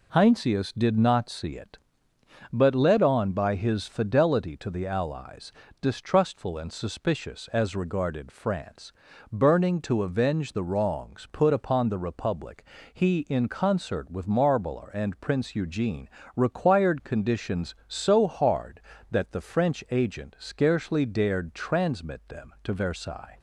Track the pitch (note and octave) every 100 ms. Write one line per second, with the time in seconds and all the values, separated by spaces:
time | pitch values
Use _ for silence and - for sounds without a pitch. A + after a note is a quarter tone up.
0 | _ D#3+ G#3+ A#3 B2+ G2+ G2 A2 A#2 A2
1 | A#2 A#2+ A#2 - E2+ C2 - - _ _
2 | _ _ _ - - A#2 C3+ C3 C#3+ A3
3 | D#3 C3 G2 F#2 G2+ G2 A2+ G#2+ - -
4 | G#2 B2+ E3 C3 F2 C#2+ G#2+ F2+ F#2 F#2+
5 | E2 C2+ - - - - - _ C3+ -
6 | - F#3+ F#3 - G2 D#2+ E2 - A2 -
7 | - D#3+ - - - A2+ G#2+ F#2+ F2 F#2+
8 | F2+ D#2 C#2 - A2+ F2+ - - - _
9 | - - - G#2 C#3 F3 F3+ F3 - A#2
10 | F#2+ F#2 C3 D#3 C#3 G#2 F2 G2 G#2 D2+
11 | A#1+ - - - D3+ C#3+ - C3 A#2+ G2
12 | F2 - A2+ F2 - - _ - - -
13 | F#3 F3 - C3+ A#2+ - G3 F#3 - D#2
14 | C#2 F2 F#2 G#2+ C#3+ C3 E2+ C2+ - G#2
15 | G#2 F#2 - C#3 A#2+ G#2+ F2 F2+ A#2 D2
16 | C2 - - - B2 - F3+ G3 F#3+ D3+
17 | - A2+ G#2 A#2 - F2+ E2 - _ -
18 | - G#3+ G3 - C3+ D#2 A#1 - - -
19 | - G#2+ F2 F#2 - - F3 - - B2
20 | A#2+ - C#2 - - - D3 E3+ - D#3
21 | B2+ G2+ G#2 F#2+ E2+ - - E3 F3+ G2+
22 | D#2 C2+ - - C#2+ - - F#2+ F#2+ E2
23 | - C2+ - -